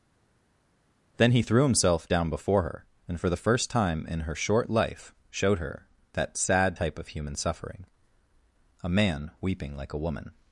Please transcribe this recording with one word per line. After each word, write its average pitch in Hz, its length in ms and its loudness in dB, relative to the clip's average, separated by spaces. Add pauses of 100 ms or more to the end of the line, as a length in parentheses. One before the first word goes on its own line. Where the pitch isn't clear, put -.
(1160)
Then 120 140 6
he 120 100 6
threw 113 240 4
himself 95 460 2
down 85 240 2
before 98 320 2
her, - 220 -8 (240)
and 85 100 -6
for 90 100 0
the 85 80 2
first - 340 0
time 87 360 0
in 82 140 -4
her 76 140 -6
short 110 360 0
life 110 420 -2 (160)
showed 98 300 0
her 67 300 -10 (240)
that - 240 -4
sad 92 400 2
type 82 240 -4
of 80 100 -12
human 73 280 -8
suffering, - 500 -6 (1000)
a 90 60 -2
man 87 400 0 (100)
weeping 76 360 -4
like 69 180 -10
a 76 40 -6
woman. 73 340 -6 (200)